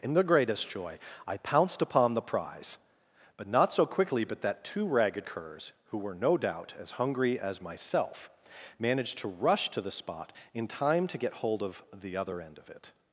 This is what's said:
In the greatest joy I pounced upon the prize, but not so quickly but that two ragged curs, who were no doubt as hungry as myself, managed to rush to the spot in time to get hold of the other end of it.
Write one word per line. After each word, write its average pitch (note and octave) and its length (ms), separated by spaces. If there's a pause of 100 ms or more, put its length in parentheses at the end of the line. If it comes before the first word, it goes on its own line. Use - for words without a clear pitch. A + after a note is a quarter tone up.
In C3 120
the F3+ 100
greatest C#3 440
joy F2+ 320 (280)
I G2 100
pounced D#3 440
upon B2 320
the A2+ 80
prize, D2+ 560 (600)
but G2+ 100
not B2 260
so E3+ 120
quickly C#3 380
but G#2+ 180
that - 220
two G#3+ 220
ragged A2 420
curs, D#2+ 480 (140)
who A2 100
were G2 180
no C3 220
doubt F2 420
as E2+ 140
hungry B2+ 460
as G2 220
myself, F2+ 680 (480)
managed B2 400
to A2 100
rush A#2 420
to A2+ 100
the G2 100
spot - 420 (200)
in A#2 140
time D#3+ 420
to - 80
get A#2 180
hold A2 280
of F#2 200 (100)
the F#2+ 240
other F#2 240
end D#2 180
of D2 100
it. - 220 (220)